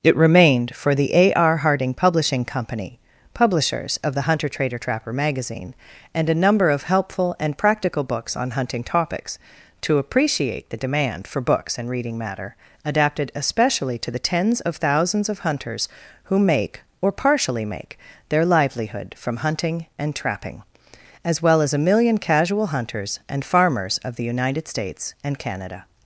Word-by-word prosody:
It 160 - +6
remained 155 -7 +7
for 145 -1 +1
the 140 -1 +1
A 180 +3 +7
R 165 -1 +4
Harding 145 -5 +1
Publishing 160 -5 +2
Company 120 -3 -7 0.4
(publishers 185 - +2
of 150 -3 -2
the 140 - -1
Hunter 155 -1 0
Trader 130 -4 -3
Trapper 110 0 -5
magazine 130 -9 -4 0.4
and 160 -1 -1
a 165 - +3
number 190 -1 +4
of 145 -1 -1
helpful 185 -1 0
and 150 -2 -3
practical 210 -8 +1
books 120 -3 -5
on 125 +1 -4
hunting 125 -1 -4
topics), 170 +4 -2 0.4
to 155 - +2
appreciate 280 - 0
the - - -8
demand 130 -8 -2
for 140 - -5
books 125 - 0
and 120 0 -7
reading 120 -2 -5
matter 110 -4 -8 0.3
adapted 150 -2 +1
especially 145 - +1
to 120 - -6
the 125 - -5
tens 185 - +1
of 170 -2 -3
thousands 180 +11 +1
of 210 -2 -4
hunters 155 -6 -3 0.4
who 195 - +1
make, 175 -8 +1 0.2
or 195 +2 +2
partially 200 - +1
make, 105 -3 -10 0.3
their 155 +2 +3
livelihood 130 - 0
from 120 -1 -5
hunting 160 +4 -2
and 145 0 -4
trapping, - - -6 0.6
as 165 -1 -1
well 160 -2 +6
as 150 -1 0
a 145 - +1
million 220 +5 +4
casual 195 +5 +1
hunters 110 - -5
and 140 -1 -4
farmers 180 - +2
of 125 -2 -7
the 120 - -6
United 130 +6 -2
States 100 -4 -6
and 140 -1 -4
Canada. 95 -2 -9
150 Hz, 165 wpm, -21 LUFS, 125-170 Hz, 0.6 s, remained